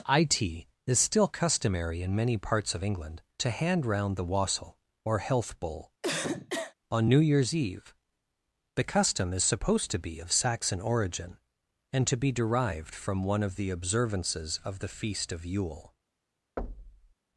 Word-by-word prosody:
I 140 +5 +6
T 90 - +1 0.2
is 125 -3 +5
still 210 -2 +6
customary 90 - 0
in 95 +2 -2
many 115 +2 +1
parts 105 +1 0
of - - -5
England 85 -5 -5 0.2
to 125 - +1
hand 165 +7 0
round 100 -3 -1
the 90 - -3
wassail, 95 +2 -1 0.3
or 110 -1 0
health 120 0 -2
bowl, 80 -3 -8 1.0
on 115 0 +3
New 135 +4 +8
Year's 145 -3 +5
Eve. 105 - -4 0.8
The - - +1
custom 110 - +2
is 95 -1 +2
supposed 215 +4 +2
to - - 0
be 85 -1 -10
of 85 +1 -6
Saxon 115 -6 +3
origin, 110 -5 -2 0.6
and 130 -2 +2
to 135 - +3
be 140 +2 +1
derived 120 -9 -1
from 95 -2 -3
one 100 +2 +1
of 100 -2 -3
the 100 -2 -3
observances 90 -4 -1
of 95 -1 -8
the - - -7
Feast 105 -4 -4
of 85 -1 -10
Yule. 90 -2 -6
100 Hz, 155 wpm, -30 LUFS, 90-125 Hz, 1.0 s, New